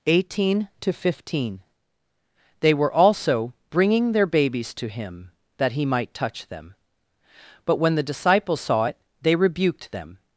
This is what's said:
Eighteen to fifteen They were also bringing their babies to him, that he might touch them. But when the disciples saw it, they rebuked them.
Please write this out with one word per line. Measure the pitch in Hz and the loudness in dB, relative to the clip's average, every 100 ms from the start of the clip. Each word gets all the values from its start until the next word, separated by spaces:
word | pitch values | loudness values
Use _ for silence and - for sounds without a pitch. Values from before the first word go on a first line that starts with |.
| - | 2
Eighteen | 170 185 - 196 202 208 _ | 2 0 -2 0 -2 -4 _
to | - | -6
fifteen | - 185 - - 156 117 95 _ _ _ _ _ _ _ _ _ _ | -2 -4 -4 -6 -4 -4 -8 _ _ _ _ _ _ _ _ _ _
They | 156 | 2
were | 147 147 | 4 2
also | 151 190 208 - 120 117 - _ | 4 4 4 0 -2 -2 -10 _
bringing | 160 196 226 240 | 0 2 2 0
their | 220 | 0
babies | 190 160 139 120 113 | 2 2 2 -2 -8
to | - 117 | -8 -8
him, | 107 101 87 90 _ _ _ | -8 -10 -12 -18 _ _ _
that | 131 | -2
he | 131 | -2
might | 139 123 117 | -2 -2 -4
touch | - 120 - - | -6 -6 -6 -16
them. | 82 80 - _ _ _ _ _ - - - | -16 -16 -20 _ _ _ _ _ -20 -20 -8
But | - | -2
when | 151 165 | 2 2
the | 156 139 | 2 -2
disciples | 135 180 196 202 156 | -2 2 2 2 -6
saw | - 113 | 0 0
it, | 113 - _ _ | 0 -4 _ _
they | 160 | 0
rebuked | 170 185 160 180 - - | 2 2 2 -2 -2 -12
them. | 101 80 92 _ | -12 -12 -18 _